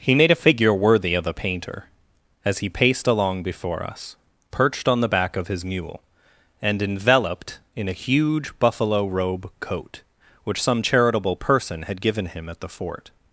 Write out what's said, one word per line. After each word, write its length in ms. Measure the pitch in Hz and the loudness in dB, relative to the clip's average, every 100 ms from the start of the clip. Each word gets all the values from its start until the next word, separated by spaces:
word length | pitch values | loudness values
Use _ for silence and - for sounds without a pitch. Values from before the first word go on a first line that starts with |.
He 140 | - | 4
made 160 | 131 160 | 4 6
a 140 | 170 | 6
figure 280 | - 113 110 | 4 6 4
worthy 400 | 98 104 113 90 | 4 4 4 2
of 140 | 87 85 | -2 -2
a 60 | |
painter 520 | - 101 90 - - - _ _ _ _ _ | -4 -6 -6 -8 -14 -16 _ _ _ _ _
as 140 | 101 98 | -4 -2
he 120 | 101 | -6
paced 360 | - 127 123 | 2 2 2
along 380 | 123 110 95 92 | 2 2 0 -2
before 400 | 90 - 90 85 | -6 -6 -6 -6
us, 320 | - - - - _ _ _ | -6 -10 -18 -20 _ _ _
perched 380 | - 135 - - | 0 0 2 0
on 120 | 120 | 2
the 100 | 117 | 2
back 280 | 98 90 98 | 0 0 -4
of 120 | 87 | -6
his 180 | 95 | -6
mule, 380 | 92 92 80 - _ _ _ _ _ _ | -4 -6 -8 -14 _ _ _ _ _ _
and 200 | 104 104 | -4 -2
enveloped 760 | 101 98 107 131 95 90 - - _ | -2 0 4 4 2 -6 -10 -18 _
in 140 | - 98 | -6 -6
a 120 | 90 | -6
huge 560 | - 139 151 156 139 - | 0 0 2 -2 -6 0
buffalo 440 | 117 - 107 104 | 0 2 0 0
robe 460 | 98 92 92 92 95 _ | 0 -2 -2 -4 -10 _
coat, 440 | - 90 - - _ _ _ _ | -8 -8 -8 -20 _ _ _ _
which 180 | - 101 | -6 -2
some 200 | - 117 | 0 0
charitable 520 | 110 131 120 110 95 | 2 4 4 2 0
person 480 | 90 - 131 - 82 | -2 0 0 0 -10
had 180 | 80 95 | -8 -2
given 260 | 110 107 90 | -2 -2 -6
him 220 | 82 80 | -8 -12
at 120 | 82 | -10
the 80 | 87 | -12
fort. 420 | - 87 78 - _ _ | -8 -10 -10 -16 _ _